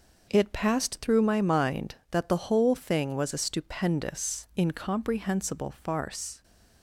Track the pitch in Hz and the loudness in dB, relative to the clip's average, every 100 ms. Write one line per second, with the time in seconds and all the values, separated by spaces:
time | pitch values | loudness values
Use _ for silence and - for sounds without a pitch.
0 | _ _ _ 202 202 - 208 240 - - | _ _ _ 4 4 0 2 2 -2 -4
1 | - 226 214 214 190 160 135 156 - - | 2 4 4 2 2 2 2 -2 -8 -12
2 | _ 170 - 175 - 220 240 247 - 160 | _ -4 0 -2 2 4 4 2 0 0
3 | 139 135 143 147 - 165 - - 180 160 | 0 -2 -2 -2 -4 -4 -6 -2 0 2
4 | - - - - - - 170 - - 208 | -2 -6 -8 -8 -8 0 0 0 -4 -2
5 | 226 226 190 190 - 147 139 - - 160 | -2 -2 0 -2 -2 -6 -8 -8 -4 -4
6 | - - - - _ _ _ _ | -4 -8 -12 -14 _ _ _ _